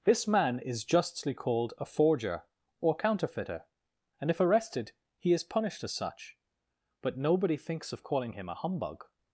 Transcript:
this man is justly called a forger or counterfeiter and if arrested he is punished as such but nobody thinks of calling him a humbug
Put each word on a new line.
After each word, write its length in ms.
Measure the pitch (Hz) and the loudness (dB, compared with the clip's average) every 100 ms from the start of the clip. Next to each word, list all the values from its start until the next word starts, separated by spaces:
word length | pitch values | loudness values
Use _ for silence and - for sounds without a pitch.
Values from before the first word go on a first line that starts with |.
this 240 | - 233 - | 4 2 4
man 300 | 208 143 123 | 4 4 0
is 260 | 127 117 | -4 -6
justly 520 | - 175 - - 143 | 2 2 2 -6 -6
called 400 | 127 - 117 117 - | -2 -2 0 -2 -6
a 80 | |
forger 640 | 135 - 156 151 107 85 _ _ _ _ | -6 4 4 4 0 -4 _ _ _ _
or 160 | 165 | -2
counterfeiter 720 | 156 214 208 147 - - 82 - _ _ _ _ _ | 2 0 0 -2 -4 -6 -8 -10 _ _ _ _ _
and 120 | 147 | -2
if 80 | 165 | 2
arrested 540 | 175 220 - - 110 _ _ _ | 4 4 2 -6 -6 _ _ _
he 120 | 180 | 0
is 120 | 170 | 0
punished 400 | - 220 214 - | 2 -2 -2 -6
as 80 | - | -8
such 480 | - 90 - - _ _ _ _ _ _ _ | -4 -6 -6 -20 _ _ _ _ _ _ _
but 160 | 135 127 | -6 -2
nobody 360 | 147 180 185 | 2 2 2
thinks 380 | 151 - 165 - | -2 -4 -8 -8
of 100 | 120 | -12
calling 300 | - 139 120 | -2 -2 -2
him 160 | 101 90 | -6 -8
a 60 | |
humbug 500 | 85 165 185 85 78 - _ _ | -6 -4 -4 -4 -8 -18 _ _